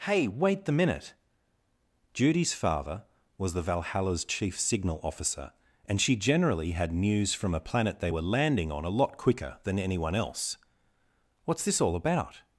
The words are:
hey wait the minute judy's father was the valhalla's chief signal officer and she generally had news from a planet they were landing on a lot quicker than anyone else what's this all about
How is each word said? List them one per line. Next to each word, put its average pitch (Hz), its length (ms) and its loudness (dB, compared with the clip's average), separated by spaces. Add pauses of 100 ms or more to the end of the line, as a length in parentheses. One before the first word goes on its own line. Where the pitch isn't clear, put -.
hey 190 220 2
wait 190 380 0
the 156 60 0
minute 143 420 0 (960)
judy's 160 420 2
father 80 500 -2 (340)
was 95 160 0
the 90 80 0
valhalla's 87 640 0
chief - 340 -4
signal 92 440 0
officer - 500 -6 (320)
and 101 160 0
she 135 140 4
generally 110 560 2
had 85 200 0
news 101 440 2
from 95 180 -2
a 82 60 0
planet 110 400 0
they 90 100 0
were 82 140 0
landing 107 500 0
on 73 140 -4
a 87 40 -2
lot 117 280 0
quicker 120 460 0
than 98 140 -2
anyone 92 380 -2
else - 400 -4 (880)
what's - 220 -4
this 196 160 0
all 90 140 2
about 151 440 -2 (180)